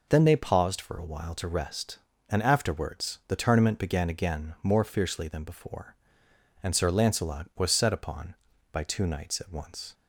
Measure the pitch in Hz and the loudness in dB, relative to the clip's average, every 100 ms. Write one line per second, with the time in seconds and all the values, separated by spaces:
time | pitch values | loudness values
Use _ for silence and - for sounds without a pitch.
0 | _ 147 156 151 - 92 90 95 - - | _ 6 6 6 4 2 2 -2 -8 -10
1 | 82 76 82 85 87 85 67 - - - | -8 -8 -8 -8 -4 -4 -4 -10 -12 -16
2 | _ _ _ 107 113 143 - 78 73 - | _ _ _ 0 4 2 0 -4 -6 -6
3 | - - - 92 - 117 113 107 95 92 | -10 -10 -6 -2 4 6 4 2 0 0
4 | 87 82 87 78 78 - 98 107 107 - | 0 -2 -2 -2 -8 -6 2 2 2 -2
5 | 90 - 80 80 78 - - - - _ | -2 -4 -8 -8 -10 -12 -12 -12 -14 _
6 | _ _ _ _ _ _ 95 - 90 92 | _ _ _ _ _ _ -2 2 2 4
7 | 113 - 82 73 80 - 90 - 113 95 | 4 2 -4 -6 -12 -4 0 2 2 0
8 | - - - - _ _ _ 80 78 - | -6 -10 -12 -16 _ _ _ -8 -6 -2
9 | 90 76 80 - - 80 73 - - - | -2 -2 -6 -8 -8 -12 -12 -14 -16 -18